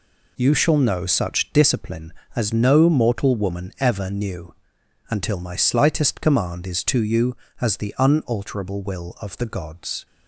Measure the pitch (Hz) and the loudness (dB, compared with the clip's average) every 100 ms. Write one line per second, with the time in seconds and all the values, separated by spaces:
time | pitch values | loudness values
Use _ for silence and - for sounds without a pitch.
0 | _ _ _ - 127 151 - 151 123 92 | _ _ _ 0 2 2 2 4 2 0
1 | 90 - 101 - - 143 147 - - 87 | -2 -2 -2 -4 0 4 4 2 -6 -10
2 | 80 - _ - 104 113 123 147 170 147 | -10 -16 _ -4 0 2 6 6 6 4
3 | 117 120 139 117 101 87 90 - 131 101 | 2 2 0 2 0 -2 -8 -2 0 0
4 | 95 98 101 90 85 _ _ _ _ _ | -4 -4 -4 -6 -12 _ _ _ _ _
5 | _ 107 - 95 90 87 - 120 147 - | _ -4 -2 -4 -4 -2 0 2 2 2
6 | 151 - 156 135 87 87 92 87 - 127 | -4 0 2 2 0 -6 -6 -4 -2 0
7 | 107 113 123 - _ - 123 - 104 - | 0 0 0 -4 _ -4 -4 -2 -6 0
8 | 135 151 - 107 - 104 95 101 95 92 | 2 2 0 -6 -4 -6 -4 -6 -4 -6
9 | 87 - 104 - 117 95 78 80 - - | -8 -8 -10 -6 -6 -6 -8 -12 -10 -10
10 | - _ | -12 _